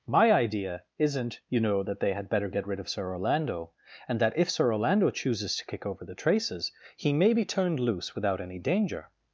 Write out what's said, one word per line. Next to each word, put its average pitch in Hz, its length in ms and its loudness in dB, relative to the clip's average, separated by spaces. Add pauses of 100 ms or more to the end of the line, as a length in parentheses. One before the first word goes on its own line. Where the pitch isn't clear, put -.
My 185 240 6
idea 104 520 0 (140)
isn't, 139 520 0
you 123 100 2
know, 104 240 2
that 98 160 -4
they 101 140 2
had 98 160 -6
better 101 200 0
get 98 160 -2
rid 98 140 -4
of 95 100 -8
Sir 95 220 -4
Orlando, 95 600 -2 (360)
and 123 120 -2
that 113 160 2
if 175 140 2
Sir 127 220 2
Orlando 135 380 2
chooses 104 480 -2
to - 80 -10
kick - 200 -10
over 98 200 -6
the 90 100 -12
traces, 156 560 -2 (260)
he 143 160 0
may 185 200 4
be 226 140 2
turned 175 340 -2
loose 113 360 -2
without 98 240 -2
any 90 200 -8
danger. 139 500 -2 (240)